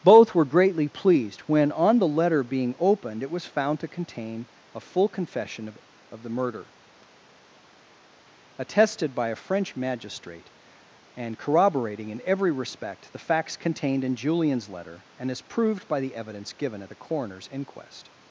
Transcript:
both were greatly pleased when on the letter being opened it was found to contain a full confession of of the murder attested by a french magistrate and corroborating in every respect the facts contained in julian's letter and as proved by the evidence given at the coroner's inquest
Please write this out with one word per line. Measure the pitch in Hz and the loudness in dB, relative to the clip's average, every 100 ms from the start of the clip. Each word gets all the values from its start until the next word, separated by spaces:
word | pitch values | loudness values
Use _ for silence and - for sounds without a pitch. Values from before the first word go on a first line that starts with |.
both | 170 226 226 | 12 10 10
were | 175 | 4
greatly | 139 156 190 165 147 | 4 4 4 2 -2
pleased | - 196 165 107 - | 0 4 4 2 -10
when | - 151 147 | 0 2 2
on | - 180 240 | 4 4 4
the | 175 | 4
letter | 147 170 156 | 2 2 2
being | 120 131 123 127 | 0 -2 -2 0
opened | 180 208 113 110 | 2 2 -2 -8
it | 135 | -6
was | 175 | -6
found | - - 139 156 | -6 -4 -2 -2
to | 165 | -6
contain | - 175 - 113 113 120 _ _ | -8 -10 -8 -10 -10 -12 _ _
a | 117 | -16
full | - 180 202 | -6 -2 0
confession | - 170 127 104 - 110 | -2 -6 -6 -8 -10 -14
of | 107 _ _ _ | -14 _ _ _
of | 110 | -16
the | 117 | -8
murder | 117 123 107 - _ _ _ - _ _ _ _ _ _ _ _ _ _ _ _ _ _ - | -4 -4 -6 -16 _ _ _ -20 _ _ _ _ _ _ _ _ _ _ _ _ _ _ -12
attested | 127 196 214 - 151 | -2 2 2 2 -4
by | 127 117 | -2 -4
a | 110 | -4
french | - 190 190 | -4 -4 -2
magistrate | 127 127 123 110 - - 85 - _ - - _ - _ - | -4 -4 -6 -8 -14 -16 -18 -20 _ -20 -20 _ -20 _ -12
and | 117 110 | -10 -8
corroborating | - 156 196 147 113 104 107 | 0 4 4 2 -4 -6 -10
in | 110 | -8
every | 185 190 190 | -2 0 0
respect | 135 123 - 110 95 - | -2 -6 -8 -12 -12 -16
the | - | -16
facts | - 160 - - | -2 -2 -2 -6
contained | 170 156 143 135 | -6 -4 -2 -2
in | 131 | -2
julian's | 120 131 170 156 127 101 | -2 -2 0 0 -2 -6
letter | 90 82 85 - - | -14 -14 -18 -20 -10
and | 127 | -8
as | 127 | -8
proved | - - 220 202 - | -6 -2 0 -2 -4
by | 143 | -4
the | 135 | -4
evidence | 113 107 104 101 | -8 -10 -12 -14
given | - 139 104 | -8 -8 -8
at | 98 | -14
the | |
coroner's | 110 - 156 113 95 - | -18 -8 -6 -6 -10 -12
inquest | 135 139 - - - - _ _ | -10 -10 -14 -20 -20 -20 _ _